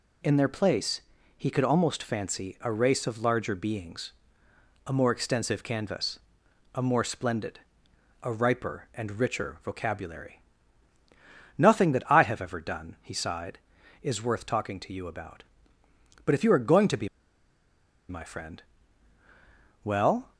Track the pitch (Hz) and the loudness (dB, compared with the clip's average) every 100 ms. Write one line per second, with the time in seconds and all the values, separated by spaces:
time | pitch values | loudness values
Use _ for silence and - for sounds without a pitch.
0 | _ _ 156 143 139 - 196 113 - - | _ _ 2 4 2 4 2 2 -2 -8
1 | _ _ _ _ 139 - 127 160 165 - | _ _ _ _ -2 2 4 4 4 0
2 | - 110 95 - 95 - 117 107 127 135 | -4 -4 -4 -6 -8 -6 -4 2 2 2
3 | - 110 117 117 104 95 107 107 85 82 | -2 -2 0 0 0 -4 -4 -4 -8 -12
4 | - _ _ _ _ _ _ _ - 135 | -14 _ _ _ _ _ _ _ -4 2
5 | 127 113 - 120 113 104 - 113 104 95 | 2 2 -2 -2 -2 -4 -4 -6 -4 -6
6 | - - _ _ _ _ _ - 127 120 | -6 -8 _ _ _ _ _ -4 0 2
7 | 110 - 123 113 101 - _ _ _ _ | 0 -2 -2 -2 -6 -12 _ _ _ _
8 | _ _ 127 110 120 123 - 87 - - | _ _ -8 0 2 2 -2 -8 -12 -10
9 | 107 104 123 - - - - - 113 104 | -8 -2 -2 0 -6 -6 -10 -4 -4 -4
10 | 87 80 - - _ _ _ _ _ _ | -8 -10 -16 -20 _ _ _ _ _ _
11 | _ _ - - - - 170 - 180 127 | _ _ -20 -20 -16 4 6 6 4 2
12 | - 151 120 110 90 87 78 78 82 - | 4 4 4 -2 -6 -8 -8 -10 -10 -18
13 | - 92 104 85 85 - _ _ - - | -12 -6 -4 -6 -8 -14 _ _ -20 -8
14 | 151 104 117 110 - 110 - 95 - 95 | -6 -4 -2 -2 -2 -4 -4 -10 -10 -10
15 | 90 85 80 - - _ _ _ _ _ | -8 -10 -14 -18 -20 _ _ _ _ _
16 | _ - - 143 226 160 110 175 202 120 | _ -4 0 2 4 4 6 6 6 0
17 | 104 _ _ _ _ _ _ _ _ _ | -4 _ _ _ _ _ _ _ _ _
18 | - 90 80 - 80 95 _ _ _ _ | -14 -12 -10 -12 -12 -16 _ _ _ _
19 | _ _ _ - - - _ _ 104 101 | _ _ _ -20 -20 -20 _ _ -2 2
20 | 117 233 - | 2 2 -6